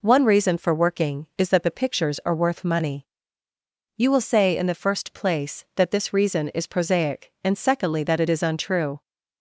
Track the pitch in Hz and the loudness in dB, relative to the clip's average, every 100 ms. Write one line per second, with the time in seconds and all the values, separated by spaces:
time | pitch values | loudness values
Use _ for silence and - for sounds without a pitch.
0 | 202 262 247 202 202 170 - 160 175 - | 4 4 6 4 2 0 0 2 0 0
1 | 151 143 156 - 185 180 170 - 254 - | -4 -4 -10 -4 2 2 0 -2 -4 -2
2 | 151 147 - 165 170 170 175 170 156 139 | -2 -2 -4 0 -2 -2 -2 -2 -2 -6
3 | _ _ _ _ _ _ _ _ _ - | _ _ _ _ _ _ _ _ _ -2
4 | 254 269 - 220 190 175 180 170 196 202 | 2 2 2 2 2 2 -2 -2 -2 -4
5 | - - 196 160 143 - _ - 180 202 | -8 -4 -2 -2 -4 -10 _ -2 0 0
6 | - 196 202 165 151 - - 185 170 180 | 0 0 2 0 -2 -4 -4 -4 0 0
7 | 156 135 - _ 190 196 - 269 170 156 | 0 -6 -14 _ -4 -2 0 0 -2 -2
8 | 151 160 165 160 165 160 - 185 147 143 | -2 0 0 0 -2 -4 -4 -2 -2 -6
9 | _ _ _ _ | _ _ _ _